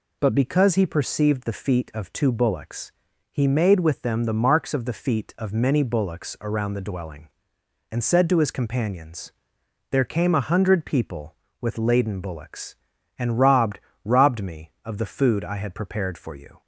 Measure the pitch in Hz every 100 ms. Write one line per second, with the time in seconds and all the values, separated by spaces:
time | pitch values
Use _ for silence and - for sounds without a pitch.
0 | _ _ 139 117 127 180 196 185 190 156
1 | - - 147 135 120 - - 123 - 113
2 | 95 - 139 113 120 82 78 - - _
3 | _ _ _ - 139 143 180 196 165 139
4 | 117 113 113 110 120 156 - 139 120 -
5 | - 113 - - 107 110 123 151 131 113
6 | 98 85 - - 107 107 101 101 95 87
7 | 82 73 78 _ _ _ _ _ _ 120
8 | - 175 170 175 151 - 117 123 107 90
9 | 80 82 - _ _ _ _ _ _ 135
10 | 127 160 175 160 120 180 190 185 - 135
11 | 110 82 76 _ _ _ 120 113 113 123
12 | 110 98 92 82 78 - - _ _ _
13 | _ - 120 117 135 135 110 - _ _
14 | 104 123 143 117 98 78 78 _ 113 104
15 | 110 - 135 104 87 101 104 - 104 113
16 | 95 87 - 71 69 -